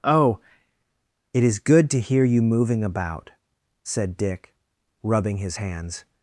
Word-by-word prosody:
"Oh! 140 -8 +4 0.9
it 125 - +1
is 115 -4 +2
good 150 +4 +5
to 135 - +2
hear 130 +3 +2
you 120 -2 +3
moving 115 0 +1
about," 90 -5 -6 0.5
said 90 -2 -4
Dick, 95 -3 -6 0.5
rubbing 105 -2 -1
his 95 -3 -6
hands. 85 -4 -9
110 Hz, 135 wpm, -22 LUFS, 95-125 Hz, 0.9 s, good